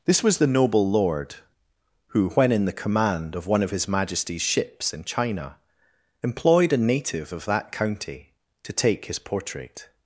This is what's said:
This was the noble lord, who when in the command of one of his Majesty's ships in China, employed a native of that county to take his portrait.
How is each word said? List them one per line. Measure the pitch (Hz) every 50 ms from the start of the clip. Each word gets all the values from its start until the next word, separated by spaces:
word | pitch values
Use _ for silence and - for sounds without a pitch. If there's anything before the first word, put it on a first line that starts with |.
| _
This | - 185 - -
was | 220 180 -
the | 156
noble | 135 131 131 131 120 107 107 101 98
lord, | 101 107 101 90 78 73 71 - - - _ _ _ _ _ _ _ _ _ _ _ _ _
who | _ - 113 95 92
when | - 143 131 123
in | 120 107 101
the | 95
command | - - - 107 104 110 110 107 92 82 80 80 80
of | 90 82
one | 95 107 104
of | 101 90
his | 101 92 -
Majesty's | - 98 98 98 90 87 82 - - 87 85
ships | - - - - - - - _ - - -
in | 76 80
China, | - - - 120 120 104 90 73 67 - _ _ _ _ _ _ _ _ _ _ _ _ _ -
employed | 120 120 - - 165 165 175 175 165 151
a |
native | 123 113 113 127 143 139 - - 80 78 -
of | 90 82 -
that | 104 101 107 - -
county | - - 110 107 104 98 - - 69 65 - _ _ _ _ _ _ _ -
to | - -
take | - - 117 98 - -
his | - 87 -
portrait. | _ - 101 98 - - - 71 64 - _ - - _ _ _ _